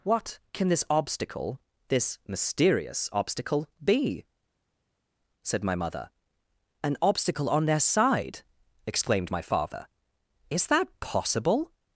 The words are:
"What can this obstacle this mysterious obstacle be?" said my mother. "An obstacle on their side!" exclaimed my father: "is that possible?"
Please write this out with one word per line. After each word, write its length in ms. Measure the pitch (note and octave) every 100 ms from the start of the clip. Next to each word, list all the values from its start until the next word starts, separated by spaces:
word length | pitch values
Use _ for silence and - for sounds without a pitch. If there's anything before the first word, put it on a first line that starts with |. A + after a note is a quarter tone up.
"What 360 | F#3+ A3 - - _
can 160 | - F#3
this 140 | E3+ -
obstacle 680 | D3+ D3 - - - D2+ C3 _ _ _
this 280 | C3 - - -
mysterious 800 | F#2+ - - F3 A#2 C2 - -
obstacle 540 | G2+ - - - D3 D#3 _
be?" 420 | D3+ B3 A3+ E2 - _ _ _ _ _ _ _ _ _ _ _
said 180 | - G#2+
my 140 | G2+ F2+
mother. 340 | E2+ D2 A1 _ _ _ _ _ _ _
"An 140 | D3 C#3+
obstacle 480 | F#3 G3 - - C#3+
on 180 | D3+ D#3
their 120 | D3+
side!" 640 | - - B3+ D3 C2+ - _ _ _ _
exclaimed 480 | - - - G2+ F2
my 120 | F2+
father: 460 | - F2 D#2 - - _ _ _ _ _ _
"is 180 | F3 -
that 300 | D4+ F#4 _
possible?" 720 | - G2 - A2+ A#2+ A#3+ E4 _ _